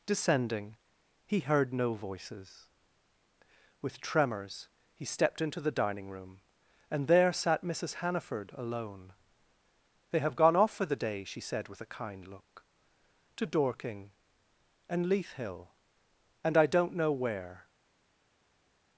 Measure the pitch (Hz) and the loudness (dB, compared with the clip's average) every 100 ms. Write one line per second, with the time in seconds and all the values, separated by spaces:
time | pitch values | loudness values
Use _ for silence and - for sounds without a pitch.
0 | - 208 - 143 120 110 104 110 _ _ | 0 0 4 4 2 -2 -4 -14 _ _
1 | _ _ _ 202 131 147 131 127 123 107 | _ _ _ -2 4 2 4 2 0 0
2 | 101 95 - 107 95 - - _ _ _ | -6 -8 -10 -14 -14 -20 -20 _ _ _
3 | _ _ _ _ _ _ _ _ 139 - | _ _ _ _ _ _ _ _ -10 -8
4 | - 165 135 104 98 - - _ _ _ | 0 2 2 0 -8 -14 -16 _ _ _
5 | 147 - 160 - 156 165 147 131 104 101 | -10 0 0 2 -4 -2 -2 0 -2 -2
6 | 98 95 92 95 _ _ _ _ _ 151 | -8 -12 -12 -18 _ _ _ _ _ -4
7 | 135 175 180 170 170 160 175 160 160 - | 6 6 6 2 0 0 0 -4 -6 -4
8 | 175 180 - 113 101 - 117 117 110 98 | -2 -4 -4 -8 -6 -8 -6 -6 -6 -10
9 | 92 95 _ _ _ _ _ _ _ _ | -16 -20 _ _ _ _ _ _ _ _
10 | _ 160 143 131 160 170 214 - 170 131 | _ 0 0 6 6 8 4 2 -2 0
11 | 113 101 95 - - 117 104 101 110 - | -2 -4 -8 -10 -4 -4 -6 -12 -12 -10
12 | 113 95 92 98 _ - _ _ _ _ | -10 -10 -14 -18 _ -20 _ _ _ _
13 | _ _ _ - 196 165 135 117 127 101 | _ _ _ -6 0 2 2 0 -8 -8
14 | 98 _ _ _ _ _ _ _ - 175 | -14 _ _ _ _ _ _ _ -4 -2
15 | 175 196 175 - 110 90 90 _ _ _ | 2 2 0 -8 -8 -8 -14 _ _ _
16 | _ _ _ _ 165 160 156 175 175 185 | _ _ _ _ 2 4 6 4 2 0
17 | 156 135 123 101 90 90 _ _ _ _ | 0 0 0 -2 -6 -14 _ _ _ _
18 | _ _ _ _ _ _ _ _ _ | _ _ _ _ _ _ _ _ _